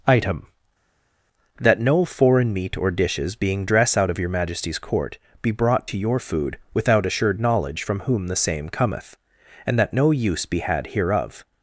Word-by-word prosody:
"Item. - - +3 1.1
That - - +5
no 150 +9 +3
foreign 130 -6 +3
meat 95 0 -5
or 95 0 0
dishes 90 +1 -1
being 100 -3 -2
dress 110 +2 +4
out 95 -2 +3
of 90 - -4
your 90 -1 -2
majesty's 85 -2 -3
court, - - -4 0.2
be 115 - 0
brought 115 +3 +1
to - - -5
your 115 +6 0
food, 80 - -4 0.2
without 110 -3 +3
assured 100 +1 0
knowledge 105 -10 0
from 100 -1 -3
whom 115 -9 -2
the 90 - -4
same 80 -4 0
cometh; - - -3 0.5
and 125 -3 +1
that 105 - +2
no 140 +6 +4
use 110 - 0
be - - -3
had - - -2
hereof. - - -2
105 Hz, 175 wpm, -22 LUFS, 90-120 Hz, 1.1 s, That